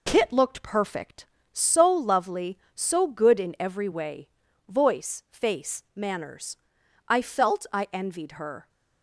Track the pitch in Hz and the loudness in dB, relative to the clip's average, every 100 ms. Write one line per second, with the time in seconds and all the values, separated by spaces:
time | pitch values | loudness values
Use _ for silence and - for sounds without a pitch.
0 | - 349 659 247 262 - - 214 202 - | 4 2 4 2 2 -2 -4 -2 -2 -6
1 | - - - _ _ - - 330 359 359 | -10 -18 -20 _ _ -4 2 6 6 4
2 | 220 190 180 180 180 196 _ - - 339 | 2 0 0 -8 -8 -12 _ -8 -2 0
3 | 370 226 226 226 180 - 196 185 202 165 | 0 4 6 6 0 -6 -8 -4 -6 -6
4 | 151 143 - _ _ _ - 208 285 147 | -8 -10 -18 _ _ _ -4 2 4 2
5 | - - _ - 233 165 - - _ - | -8 -12 _ -4 -4 -4 -8 -12 _ -8
6 | 202 185 147 - - - _ _ _ _ | -6 -6 -8 -12 -14 -14 _ _ _ _
7 | _ 240 240 - 226 415 - 202 202 185 | _ 0 0 2 2 2 -4 -6 -4 -6
8 | 190 175 151 - 151 127 _ _ _ _ | -6 -8 -14 -12 -12 -12 _ _ _ _